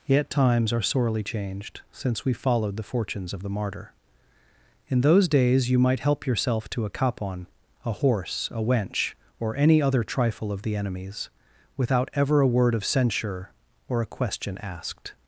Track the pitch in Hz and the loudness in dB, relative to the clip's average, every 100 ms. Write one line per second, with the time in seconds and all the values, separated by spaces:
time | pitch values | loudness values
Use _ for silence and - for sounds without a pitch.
0 | - 139 143 147 131 120 113 117 - 135 | 2 0 2 2 4 4 2 0 0 0
1 | 117 110 101 107 98 95 - - _ - | 0 0 -4 -4 -4 -6 -10 -16 _ -6
2 | 131 113 135 120 131 120 107 101 - 123 | -4 -2 -2 0 0 2 0 -4 -4 -4
3 | 110 104 90 95 98 101 104 92 98 _ | -4 -6 -6 -6 -4 -4 -4 -6 -14 _
4 | _ _ _ _ _ _ _ _ _ 127 | _ _ _ _ _ _ _ _ _ 2
5 | 139 180 180 143 123 131 123 127 127 131 | 6 4 6 4 4 2 2 2 4 2
6 | 147 147 - 117 - 113 - - 107 - | 0 0 0 -2 0 -4 -4 -6 -4 -2
7 | 131 - 98 90 90 _ _ _ 120 107 | -2 -2 -6 -6 -10 _ _ _ -6 0
8 | 139 107 92 - - 113 110 123 95 - | 2 2 -2 -8 -6 -4 0 0 0 -4
9 | - - _ _ 113 113 147 156 139 127 | -6 -8 _ _ -6 2 4 6 4 2
10 | 110 - 117 - 107 98 107 104 101 90 | 0 0 0 -2 -6 -4 -4 -4 -4 -6
11 | 95 101 - _ _ _ _ - 123 127 | -8 -10 -14 _ _ _ _ -4 0 0
12 | 127 143 139 147 135 120 123 113 - 135 | 0 -2 2 4 4 4 4 2 0 2
13 | 123 - 107 92 95 _ _ _ - 120 | 2 0 -4 -8 -10 _ _ _ -4 -4
14 | 113 - 117 - - 92 101 85 - - | -4 -4 -4 -4 -8 -8 -8 -10 -10 -12
15 | - - | -18 -18